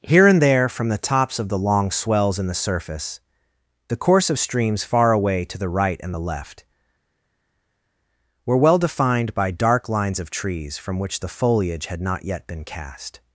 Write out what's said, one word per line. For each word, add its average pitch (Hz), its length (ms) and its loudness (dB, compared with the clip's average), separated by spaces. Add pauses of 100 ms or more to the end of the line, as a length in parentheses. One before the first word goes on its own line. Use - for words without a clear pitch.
Here 180 220 6
and 190 160 8
there, 131 260 4
from 117 220 -4
the 107 80 0
tops 131 400 -2
of 104 120 -4
the 98 100 0
long 101 320 2
swells 101 480 0
in 95 80 -2
the 90 80 -4
surface, - 640 -6 (680)
the 120 80 -4
course 185 360 2
of 135 80 -2
streams 113 480 -2
far 117 260 4
away 98 320 2
to - 140 -10
the 95 100 -4
right 92 340 0
and 90 140 -8
the 82 60 -6
left, 80 440 -8 (1800)
were 123 100 2
well 156 240 6
defined 123 560 0
by 98 160 0
dark 117 380 0
lines 101 320 -2
of 82 100 -8
trees 80 460 -6
from 92 220 -6
which 95 200 -6
the 92 80 -8
foliage 95 600 0
had 85 120 -8
not 92 240 -4
yet 92 240 -8
been 80 160 -10
cast. - 560 -14 (160)